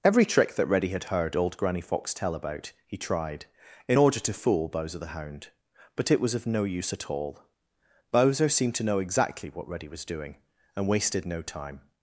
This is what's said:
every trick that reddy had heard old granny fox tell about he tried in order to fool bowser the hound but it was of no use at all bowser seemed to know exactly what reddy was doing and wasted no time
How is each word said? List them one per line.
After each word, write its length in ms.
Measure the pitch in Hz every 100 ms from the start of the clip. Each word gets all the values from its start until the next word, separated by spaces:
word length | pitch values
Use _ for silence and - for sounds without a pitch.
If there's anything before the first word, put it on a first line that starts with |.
every 220 | 196 226
trick 300 | 226 - 117
that 100 | -
reddy 240 | 69 95 92
had 160 | 95
heard 300 | - 92 82
old 220 | 90 90 -
granny 240 | 95 90
fox 300 | - 87 -
tell 220 | - 95
about 380 | 80 73 76 - _ _
he 100 | 98
tried 480 | - 87 80 76 - _ - - -
in 120 | 127
order 240 | 143 -
to 120 | -
fool 360 | - 127 90 80
bowser 280 | 82 80 82
the 100 | 80
hound 420 | 82 76 73 - _ _ _ - -
but 120 | 120
it 120 | 156
was 140 | 123
of 120 | 117 117
no 160 | 110
use 300 | 101 90 87
at 180 | 95 -
all 300 | 71 73 - _ _ _ _ _ _ _
bowser 340 | 120 135 135 156
seemed 280 | - 123
to 100 | 113
know 140 | 110 101
exactly 500 | 92 123 - - 76
what 180 | 85 73
reddy 220 | 85 76
was 160 | 78
doing 320 | - 82 73 - _ _ _
and 120 | - 98
wasted 400 | 104 - 98
no 180 | 85 85
time 380 | 82 78 71 69 _ _